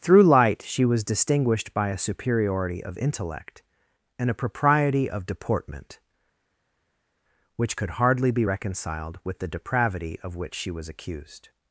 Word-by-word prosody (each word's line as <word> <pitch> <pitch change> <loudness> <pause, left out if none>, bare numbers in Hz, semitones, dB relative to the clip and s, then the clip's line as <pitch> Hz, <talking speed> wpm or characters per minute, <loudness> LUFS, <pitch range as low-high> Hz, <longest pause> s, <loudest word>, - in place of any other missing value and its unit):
Through 190 +4 +9
light 130 - +6
she 130 - -1
was 120 -3 +3
distinguished 115 0 +1
by 105 0 0
a 100 - -4
superiority 95 -3 -2
of 90 -3 -10
intellect, 110 - -5 0.6
and 125 -1 0
a - - -8
propriety 140 +1 +3
of 105 -3 -8
deportment, - - -6 1.6
which 120 -2 -2
could - - -6
hardly 125 +1 +4
be 115 -2 +1
reconciled 95 -5 -4
with 95 0 -7
the 95 - -5
depravity 90 -1 -2
of 90 -2 -10
which 90 - -8
she 95 - -5
was 80 -2 -9
accused. 80 -2 -13
105 Hz, 145 wpm, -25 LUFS, 90-125 Hz, 1.6 s, Through